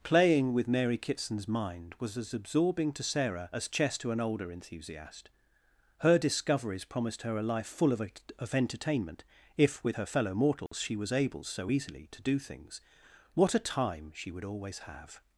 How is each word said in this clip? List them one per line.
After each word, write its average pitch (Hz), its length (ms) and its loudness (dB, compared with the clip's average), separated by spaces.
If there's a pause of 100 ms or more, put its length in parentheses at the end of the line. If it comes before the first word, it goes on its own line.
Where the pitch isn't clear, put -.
Playing 160 500 6
with 120 140 4
Mary 120 300 4
Kitson's 104 500 -4
mind 87 520 -2
was 110 180 -4
as 117 160 -6
absorbing 156 600 2
to 139 100 -8
Sarah, 101 500 -2
as - 140 -4
chess - 320 0
to 120 120 -2
an 113 80 0
older 110 320 -2
enthusiast; 80 800 -12 (680)
her 170 180 6
discoveries 131 680 0
promised 117 380 -4
her 113 140 -2
a 107 60 -2
life 113 240 -2
full 156 240 2
of 113 100 0 (380)
of 127 160 -4
entertainment, 120 680 -2 (320)
if, - 260 4
with 117 140 -2
her 107 100 -4
fellow 101 300 0
mortals, 131 440 0
she - 180 -4
was 104 160 -4
able, 127 320 0
so 95 280 -4
easily, 78 400 -2
"to - 140 -18
do 139 160 2
things," - 420 -14 (540)
what 185 180 6
a 214 60 4
time 80 560 -4
she - 160 -8
would 90 120 -8
always 98 360 -8
have. 71 420 -16 (160)